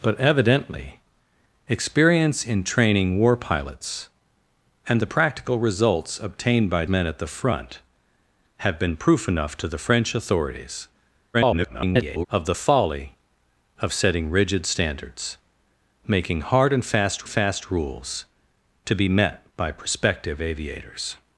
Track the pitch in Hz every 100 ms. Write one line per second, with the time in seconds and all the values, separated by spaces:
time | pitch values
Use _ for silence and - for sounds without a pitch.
0 | 120 104 131 143 113 139 - 73 69 -
1 | _ _ _ _ _ _ - 120 - 147
2 | 160 170 156 139 - 101 92 - 113 101
3 | 92 92 117 120 - 78 69 69 - -
4 | - _ _ _ _ _ _ _ - 117
5 | 107 - 160 - - 123 113 92 113 85
6 | - - - - 123 120 101 85 82 95
7 | 85 76 80 - 131 76 - - _ _
8 | _ _ _ _ _ _ 104 82 90 78
9 | - 165 - 82 76 - 85 80 - 120
10 | 110 117 - 90 71 64 60 - - _
11 | _ _ _ 117 120 87 90 - 60 92
12 | - 78 87 101 78 85 - 139 90 73
13 | 69 _ _ _ _ _ _ - - -
14 | 101 85 80 92 98 95 - - 82 71
15 | - - - - _ _ _ _ _ _
16 | - 98 - 82 - 131 135 135 - 110
17 | 101 - - - 101 - - 90 71 58
18 | - - - _ _ _ _ _ - 107
19 | 98 95 95 - _ - 80 - - -
20 | 110 92 - 73 82 78 76 - - -
21 | - - _